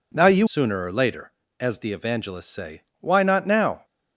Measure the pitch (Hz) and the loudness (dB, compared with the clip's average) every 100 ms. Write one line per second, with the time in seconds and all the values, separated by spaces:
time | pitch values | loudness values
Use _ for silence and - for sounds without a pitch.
0 | _ 151 185 190 220 - 123 95 90 101 | _ 4 4 6 2 2 0 0 -4 0
1 | 127 76 - _ _ _ 127 104 110 98 | 0 -2 -18 _ _ _ -4 -4 -6 -6
2 | 113 117 101 90 - - 82 80 _ _ | -4 -4 -6 -10 -10 -10 -12 -14 _ _
3 | 156 190 190 190 175 220 175 80 _ _ | 0 2 4 0 2 0 0 -4 _ _
4 | _ | _